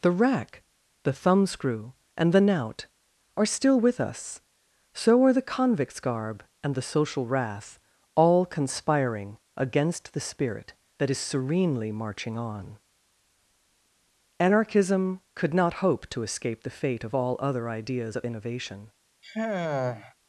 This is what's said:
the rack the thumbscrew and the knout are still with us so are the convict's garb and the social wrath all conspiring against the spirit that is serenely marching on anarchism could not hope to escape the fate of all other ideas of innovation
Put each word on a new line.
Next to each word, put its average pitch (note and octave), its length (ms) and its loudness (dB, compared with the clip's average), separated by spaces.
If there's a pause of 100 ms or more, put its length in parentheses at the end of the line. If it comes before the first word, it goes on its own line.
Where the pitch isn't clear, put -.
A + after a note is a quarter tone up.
the F3+ 100 4
rack G3 520 0 (400)
the C3+ 100 0
thumbscrew C#3 800 2 (240)
and E3+ 160 4
the G3 80 8
knout F3 460 0 (500)
are G#3+ 80 4
still C4+ 340 2
with A#3+ 200 2
us - 420 -8 (540)
so A#3+ 280 6
are C4 100 6
the C4 100 2
convict's A#3 560 0
garb A2 440 -4 (200)
and C#3+ 100 -2
the B2+ 80 -2
social C#3+ 460 -2
wrath A2+ 500 -4 (380)
all F3 320 6
conspiring C3 880 -2 (180)
against D3 580 -2
the D#3 60 -6
spirit - 540 -6 (240)
that C#3 140 -2
is C3 80 -2
serenely C3+ 720 -2
marching A2 440 -6
on G#2+ 440 -8 (1600)
anarchism F#3+ 840 2 (140)
could D#3 180 -2
not F3 320 0
hope D#3 240 0
to A#2+ 140 -6
escape A2 400 -6
the - 120 -10
fate B2+ 280 -4
of A2+ 120 -8
all B2+ 240 0
other B2+ 300 -2
ideas A2+ 500 -6
of A#2+ 120 -6
innovation A2+ 680 -8 (1400)